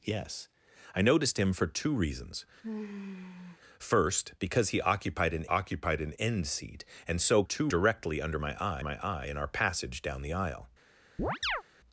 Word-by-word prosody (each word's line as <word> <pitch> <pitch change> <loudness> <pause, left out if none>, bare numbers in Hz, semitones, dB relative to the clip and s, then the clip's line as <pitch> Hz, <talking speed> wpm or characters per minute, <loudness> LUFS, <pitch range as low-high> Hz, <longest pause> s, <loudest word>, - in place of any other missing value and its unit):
"Yes. - - -5 0.5
I 95 - +3
noticed 130 +5 +6
him 95 -3 +3
for 90 - +1
two 150 - -1
reasons. 75 - -3 1.3
First, - - +3
because - - +2
he - - +1
occupied 80 0 +1
an 80 -1 -4
occupied 80 0 0
an 75 -1 -5
end 110 -5 -1
seat 75 - -5 0.2
and 85 +1 -1
so 105 - +7
two 145 +10 -1
directly 115 - +2
under 75 0 -3
my 75 -1 -3
eye - - -3
my - - -5
eye 65 - -4
in 70 +1 -6
our 75 0 -3
passage 65 +1 0
down 70 -3 -5
the 75 +4 -5
aisle. 90 -7 -4
80 Hz, 155 wpm, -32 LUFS, 75-100 Hz, 1.3 s, so